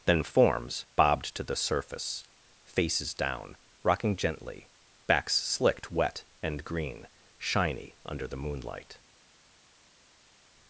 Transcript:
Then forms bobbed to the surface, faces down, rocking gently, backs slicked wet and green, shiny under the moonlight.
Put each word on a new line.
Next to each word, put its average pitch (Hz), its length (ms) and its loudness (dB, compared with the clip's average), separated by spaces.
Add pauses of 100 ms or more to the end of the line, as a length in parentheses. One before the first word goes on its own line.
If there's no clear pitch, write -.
Then 82 180 4
forms 62 600 2 (100)
bobbed 73 400 4
to - 80 -6
the 69 120 -4
surface, - 680 -4 (420)
faces 80 480 -2
down, 62 420 -6 (280)
rocking 101 320 2
gently, 60 560 -6 (340)
backs - 300 2
slicked - 560 0
wet 82 320 0 (180)
and 76 220 -2
green, 71 440 -6 (300)
shiny - 580 -2 (100)
under 67 220 -6
the - 100 -8
moonlight. 65 600 -8 (1700)